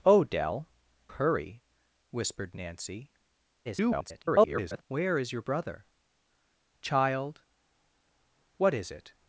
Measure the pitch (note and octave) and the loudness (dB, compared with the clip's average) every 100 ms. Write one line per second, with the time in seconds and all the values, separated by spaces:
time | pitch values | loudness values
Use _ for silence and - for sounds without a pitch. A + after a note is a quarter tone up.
0 | F#3 G3+ D#3 E2 D2+ G#2+ D#3 _ _ _ | 8 8 6 0 0 -2 -8 _ _ _
1 | - - C#3+ A#2+ D#2 A2+ _ _ _ _ | -20 -2 0 0 -4 -14 _ _ _ _
2 | _ B2 A2 - F#2+ G2 F2 F2+ - G2 | _ -4 -4 -6 -12 -10 -12 -10 -12 -12
3 | C#3 _ _ _ _ _ A#2+ - A#3 - | -14 _ _ _ _ _ -8 -2 0 0
4 | - - - F#3+ A3 A2+ F#2 - _ C3+ | -4 -8 2 4 4 2 -4 -8 _ -2
5 | F#3 D#3+ B2 A#2+ A2 D3 E3+ E2+ - _ | 0 0 -2 -6 -2 -2 -2 -10 -16 _
6 | _ _ _ _ _ _ _ _ - C#3 | _ _ _ _ _ _ _ _ -2 0
7 | C3+ C3+ C#3+ D#3 _ _ _ _ _ _ | 2 0 -6 -12 _ _ _ _ _ _
8 | _ _ _ _ _ _ G3 B2+ F2+ C#2+ | _ _ _ _ _ _ 2 2 -6 -12
9 | - _ | -18 _